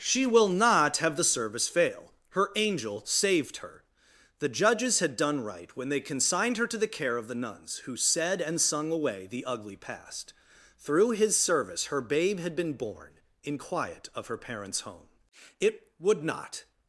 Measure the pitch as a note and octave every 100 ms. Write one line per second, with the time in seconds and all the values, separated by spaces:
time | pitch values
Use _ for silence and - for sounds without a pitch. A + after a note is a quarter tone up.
0 | - B3 C4 A3+ G#3 F3+ A#3 F#3 D3 -
1 | E3 D3 E3+ B2+ A2 A2+ - F3 D3+ G2
2 | - _ _ F3+ G3+ G#3+ G#3+ F3+ A2 G2+
3 | - - G3 F3+ B2+ - F2+ - _ _
4 | _ - _ _ D3 A#2 G#3 A#3 B3 G3+
5 | E3 A2+ D3 D3 G#2+ F2+ F2 - B2+ C#3+
6 | - C3+ - F3+ A3+ A3+ A#3 A3+ G#3+ -
7 | C3+ A#2+ A2+ A#2+ A2+ - - - - A#2
8 | - E3+ E3 F#3 D#3 E3 - D3+ D#3 E3
9 | C#3 G2 F#2+ B2 B2+ A#2+ G#2 G2 - G#2+
10 | - - - _ _ - - _ - D3+
11 | A#3 G#3+ G#3+ - - D#3+ F#2+ - - C#3+
12 | A2+ C#3+ F3+ G3 E3+ D#3 E3+ B2 A#2 F#2+
13 | D#2 _ _ _ - D3 - F3 A2 A#2+
14 | - - - A2+ - A2+ G2 - - F2
15 | - _ _ - - _ G#3 A3 _ _
16 | F3 G3+ D#3 D3 D3 - - _